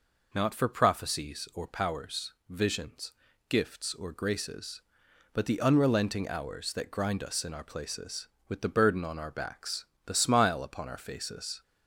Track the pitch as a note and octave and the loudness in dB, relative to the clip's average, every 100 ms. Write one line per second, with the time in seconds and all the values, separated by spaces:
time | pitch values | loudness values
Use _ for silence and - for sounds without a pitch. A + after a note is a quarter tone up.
0 | _ _ _ G2+ G#2+ - - - A2 F2 | _ _ _ -2 -2 0 -4 6 6 6
1 | - - D2 C#2+ - - E2 - F#2+ D#2 | -4 -4 -6 -10 -10 -8 -8 -2 -2 -2
2 | C#2 - - _ _ F2+ G#2 - D#2 - | -6 -8 -8 _ _ 0 2 2 -8 -12
3 | - _ _ _ _ A#2+ - - - - | -14 _ _ _ _ 0 0 -6 -8 -6
4 | F2 D#2+ G2 G2+ - - - - _ _ | -10 -4 -2 -2 -4 -10 -12 -14 _ _
5 | _ _ _ - G#2+ G#2+ B2 C#3+ C#3 A2 | _ _ _ -2 0 2 6 6 8 6
6 | G#2 G2+ F#2+ D#2+ C2+ G1+ - - - - | 2 -2 -4 -4 -6 -8 -6 -6 -6 -2
7 | G2+ G2 - - F2 D2+ - E2 D2 - | 0 0 -2 -6 -6 -8 -8 -8 -6 -8
8 | - - - _ _ F#2+ G2 - A2 F2+ | -8 -10 -12 _ _ -4 0 6 6 4
9 | E2 D#2+ D2+ - - - - - - _ | -4 -6 -8 -6 -8 -8 -8 -8 -10 _
10 | - F#2+ - A#2+ G#2 D#2 C2+ - C2 - | -4 0 4 6 6 2 -6 -10 -10 -10
11 | - - - - - - _ _ | -12 -10 -10 -10 -10 -12 _ _